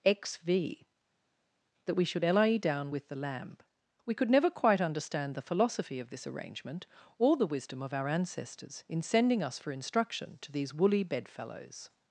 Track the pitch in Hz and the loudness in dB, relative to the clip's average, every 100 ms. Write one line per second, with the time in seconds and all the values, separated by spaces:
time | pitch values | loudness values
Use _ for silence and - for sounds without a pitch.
0 | 190 202 - - 165 185 160 - _ _ | 4 2 -4 -6 0 2 0 -6 _ _
1 | _ _ _ _ _ _ _ _ - 175 | _ _ _ _ _ _ _ _ -2 0
2 | 175 170 170 190 220 226 170 143 143 143 | 0 2 4 4 4 4 0 -2 -4 -6
3 | _ 135 143 127 131 - _ _ _ _ | _ -8 -6 -6 -10 -16 _ _ _ _
4 | - 226 226 262 339 - 240 190 170 151 | -6 0 4 6 4 4 4 4 2 -2
5 | - 156 139 139 - 175 233 - - 127 | -4 -4 -4 -6 -4 2 2 0 -6 -8
6 | 120 - - 127 - - - 170 - - | -8 -10 -10 -10 -10 -12 -10 -12 -12 -20
7 | - _ 247 311 185 143 - 131 135 139 | -20 _ 2 4 2 -2 -6 -8 -6 -4
8 | 139 165 180 - 120 - - - - 165 | 0 0 -2 -6 -10 -14 -16 -16 -6 -6
9 | - 226 247 240 143 - - 135 131 226 | 2 4 4 2 -2 -6 -8 -8 -2 -2
10 | 226 - - 156 - 143 139 147 196 202 | -2 -6 -10 -14 -8 -6 -4 2 2 2
11 | 180 135 - - 117 117 123 - - _ | 0 -6 -6 -12 -12 -12 -14 -18 -20 _
12 | _ | _